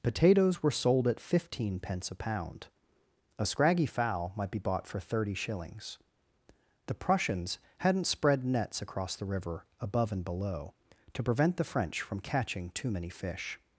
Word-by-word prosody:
Potatoes 180 Hz, -, +6 dB
were 150 Hz, -, +5 dB
sold 125 Hz, 0 st, +4 dB
at 120 Hz, -, +2 dB
fifteen 130 Hz, -, -1 dB
pence 95 Hz, -2 st, -5 dB
a 95 Hz, -, -10 dB
pound; 110 Hz, +2 st, -6 dB, 0.7 s
a -, -, -1 dB
scraggy 165 Hz, +2 st, +5 dB
fowl 105 Hz, -8 st, -1 dB
might 100 Hz, -3 st, -4 dB
be 110 Hz, -, -3 dB
bought 95 Hz, -1 st, -2 dB
for 100 Hz, -, -5 dB
thirty 105 Hz, +2 st, -2 dB
shillings. 105 Hz, 0 st, -6 dB, 0.9 s
The -, -, -3 dB
Prussians 100 Hz, -, +1 dB, 0.2 s
hadn't 185 Hz, -1 st, +3 dB
spread 140 Hz, -3 st, +4 dB
nets 125 Hz, -4 st, 0 dB
across 95 Hz, -2 st, -4 dB
the 100 Hz, -, -7 dB
river, 90 Hz, -4 st, -5 dB
above 115 Hz, +1 st, 0 dB
and 95 Hz, -3 st, -3 dB
below, 95 Hz, +1 st, -5 dB, 0.4 s
to 130 Hz, -, -3 dB
prevent 145 Hz, +9 st, +3 dB
the 170 Hz, -, +2 dB
French -, -, -2 dB
from 100 Hz, -, -6 dB
catching 100 Hz, -7 st, -2 dB
too 125 Hz, +6 st, -3 dB
many 85 Hz, -4 st, -4 dB
fish. 85 Hz, -, -7 dB
110 Hz, 160 wpm, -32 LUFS, 95-140 Hz, 0.9 s, Potatoes